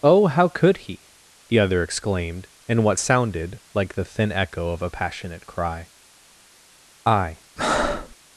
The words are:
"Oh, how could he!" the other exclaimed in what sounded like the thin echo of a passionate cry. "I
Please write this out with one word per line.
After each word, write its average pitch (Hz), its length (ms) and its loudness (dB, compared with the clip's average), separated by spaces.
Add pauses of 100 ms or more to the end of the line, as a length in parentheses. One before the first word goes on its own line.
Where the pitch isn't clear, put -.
"Oh, 185 220 8
how 175 220 4
could - 420 2
he!" - 220 -16 (360)
the 113 120 4
other 92 240 4
exclaimed 87 640 -4 (220)
in 113 160 2
what 101 160 2
sounded 107 640 -2 (100)
like 98 220 -2
the 95 100 -4
thin 107 260 -2
echo 90 380 -4
of 85 140 -4
a 90 80 -4
passionate 87 580 -10
cry. 85 460 -8 (1120)
"I 95 380 0 (920)